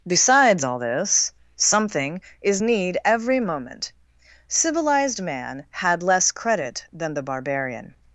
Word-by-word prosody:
Besides 200 - +5
all 125 -1 -4
this, 120 - +1 0.2
something 180 - +1 0.2
is 200 +1 0
need 205 -6 0
every 240 +3 +2
moment. 155 - -6 0.6
Civilized 290 - +1
man 135 -3 -8
had 175 -1 -1
less 185 0 +4
credit 225 -2 -4
than 165 -3 -7
the 145 - -5
barbarian. 130 -3 -6
180 Hz, 120 wpm, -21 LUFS, 140-225 Hz, 0.6 s, Besides